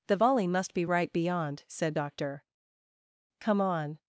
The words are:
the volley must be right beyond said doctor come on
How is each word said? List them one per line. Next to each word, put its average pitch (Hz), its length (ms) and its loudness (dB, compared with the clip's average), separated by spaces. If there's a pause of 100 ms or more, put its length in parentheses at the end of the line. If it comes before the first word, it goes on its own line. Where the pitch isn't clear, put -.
the 202 100 2
volley 220 320 4
must 185 260 0
be 175 120 0
right 175 280 0
beyond 165 560 -2
said 160 260 -4
doctor 143 520 -4 (960)
come 202 220 2
on 160 380 -2 (200)